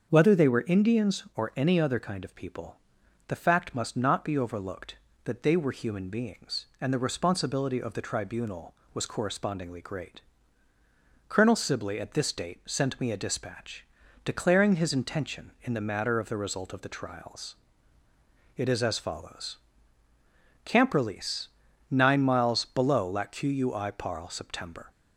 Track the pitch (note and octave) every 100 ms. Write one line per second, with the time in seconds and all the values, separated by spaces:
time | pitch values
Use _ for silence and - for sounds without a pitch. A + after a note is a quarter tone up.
0 | _ D#3 G3+ F#3 C#3+ A#2+ D3 F#3 G#3+ A#3
1 | G#3 F#3+ - - A2 - D3+ F3 D3+ A#2+
2 | - G2 F2+ - F2+ - - - _ _
3 | _ _ - C#3+ - F3 - B2 A2 B2+
4 | C3 E3+ - D3 A#2+ G#2+ F#2+ - - -
5 | _ _ - A#2 D3+ F3 C#3 - A#2 G2+
6 | F#2 G#2+ A#2+ E2+ - - - _ C3 C3
7 | B2+ - F3 F3+ C#3 C3+ C3+ B2+ A#2 -
8 | - A#2 G2 A2+ A#2 F2 D#2 _ _ A#2
9 | - - G#2 - G#2+ F#2+ F2 F2 - G2
10 | E2+ - _ _ _ _ _ _ _ _
11 | _ _ _ - A3 A3+ - B2+ G2+ G#2+
12 | G2+ - - - F2 F2+ - - C3+ -
13 | B2 G2+ G#2+ - F#2 F2+ - - _ _
14 | - - - - F3+ F#3 G#3 E3+ D#3+ C#3
15 | A#2+ D#3+ C3+ - E2 - - A2+ G#2+ G#2
16 | A2+ A#2 G#2 G#2+ G2 F#2+ F#2 F#2+ - -
17 | - F2 - - - - _ _ _ _
18 | _ _ _ _ _ - B2 A#2+ A#2 G#2
19 | G2 D#2 - - - - _ _ _ _
20 | _ _ _ _ _ _ - A3+ B3+ D#3
21 | A2+ F2+ - - - _ _ _ _ C3
22 | C3 C#3 C3+ B2+ A#2+ A2+ - - C3 C3+
23 | F#2 G2+ G2+ - C#3 C#3 B2+ G#2+ G#2 -
24 | G2 E2 F2 - - - F2 D#2+ - _
25 | _